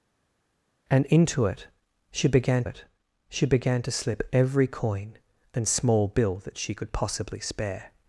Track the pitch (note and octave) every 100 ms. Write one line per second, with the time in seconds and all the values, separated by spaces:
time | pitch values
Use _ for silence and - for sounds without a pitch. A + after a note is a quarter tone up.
0 | _ _ _ _ _ _ _ _ _ C3+
1 | C#3 D#3+ E3 - G#2 - - _ _ _
2 | _ - C#3+ C3 A#2+ B2+ - - - _
3 | _ _ _ - C#3 B2+ C#3 B2 A#2+ -
4 | - G#2 - B2+ C3 C#3 C3 - A#2 G2
5 | G#2+ - _ _ _ B2+ A2 - B2 A2
6 | G2+ C3 G#2+ F#2 - - - G#2 G#2+ -
7 | G#2 - G#2 G2+ - - G#2 F#2+ - _